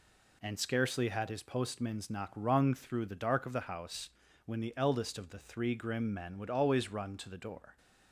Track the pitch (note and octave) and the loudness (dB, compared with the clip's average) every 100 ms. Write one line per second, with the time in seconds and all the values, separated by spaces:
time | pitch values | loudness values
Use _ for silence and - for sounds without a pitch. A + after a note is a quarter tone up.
0 | _ _ _ _ G#2 G#2 - B2+ B2+ - | _ _ _ _ -6 -2 2 4 4 2
1 | A#2 G#2 A2 A2 - B2+ B2 - A#2+ A2 | 0 0 -2 -6 -4 -2 -2 -2 -2 -2
2 | - G#2 G2 G#2+ A2 C3+ C#3 B2+ - A#2+ | -4 -6 -6 -2 4 6 6 2 -2 -2
3 | G#2+ F#2+ A2 C3 C3 B2 - E2+ F2 - | -2 -2 2 2 0 -4 -4 -8 -8 -10
4 | - _ _ _ - A2+ A2+ B2+ C#3 B2 | -12 _ _ _ -6 -4 -2 2 2 2
5 | A2 - F#2 G2+ - - A#2+ A#2 A2+ A2+ | -2 -6 -10 -12 -10 -2 0 0 -2 0
6 | A2+ F#2+ F2 F#2+ G#2 B2 C#3+ C3 G2+ G#2 | 0 -2 -6 -8 -2 4 6 6 4 -4
7 | G2 G2 F#2+ F#2 A2 F#2+ - _ _ _ | -4 -6 -10 -10 -10 -10 -14 _ _ _
8 | _ | _